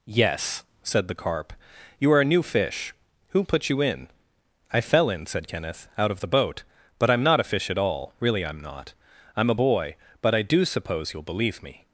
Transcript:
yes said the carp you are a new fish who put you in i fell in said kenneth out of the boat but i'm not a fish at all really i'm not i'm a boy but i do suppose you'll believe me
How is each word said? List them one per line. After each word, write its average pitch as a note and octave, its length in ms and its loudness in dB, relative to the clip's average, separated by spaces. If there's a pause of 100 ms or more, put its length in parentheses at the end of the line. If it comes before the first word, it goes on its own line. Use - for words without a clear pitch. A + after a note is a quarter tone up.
yes G#2 580 0 (200)
said G2 240 0
the F#2 80 -4
carp E2 380 -6 (460)
you C#3+ 120 4
are D3 100 6
a C#3 40 2
new E3 180 2
fish - 500 -2 (360)
who G3 140 0
put - 260 -2
you C#3 120 0
in E2 280 -4 (640)
i A#2 100 2
fell D3+ 280 4
in F2+ 160 -6
said D#2+ 240 -6
kenneth D#2+ 420 -10 (100)
out G#2+ 140 2
of F#2+ 80 -6
the F#2+ 80 -6
boat A#2 360 0 (360)
but A#2 100 4
i'm B2 140 4
not D#3 160 4
a G#2+ 40 0
fish - 260 -4
at F#2 80 -2
all E2+ 420 -2
really A2+ 240 0
i'm D2+ 160 -8
not C#2+ 340 -14 (420)
i'm A2+ 140 2
a A2 60 2
boy G#2 420 0 (260)
but A2 120 2
i A2 80 2
do D#3 240 2
suppose E2 480 -4
you'll D#2 100 -12
believe G2 380 -4
me C#2 220 -18 (100)